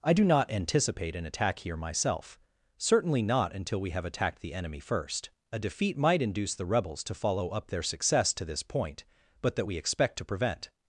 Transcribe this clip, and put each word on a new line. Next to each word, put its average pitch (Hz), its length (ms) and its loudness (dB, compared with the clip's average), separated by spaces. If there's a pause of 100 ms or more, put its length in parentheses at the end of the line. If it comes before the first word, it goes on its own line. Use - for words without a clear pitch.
I 160 100 4
do 196 100 6
not 151 260 6
anticipate 98 640 0
an 85 120 -4
attack 104 320 0
here 85 180 -6
myself, 80 640 -4 (380)
certainly 165 440 4
not 107 320 2
until 98 260 -2
we 95 120 -2
have 85 120 -2
attacked 87 360 -2
the 80 140 -8
enemy 82 260 -6
first. - 500 -4 (220)
A 113 80 -4
defeat 110 360 -2
might 156 280 2
induce 101 320 -2
the 92 100 -6
rebels 87 380 0
to - 100 -6
follow 98 360 0
up 104 180 -6
their 87 160 -4
success - 500 0
to - 120 -6
this 78 180 -6
point, 90 400 -6 (380)
but 127 160 0
that 104 100 -2
we 95 100 -4
expect - 420 0
to - 60 -8
prevent. 101 460 -2 (180)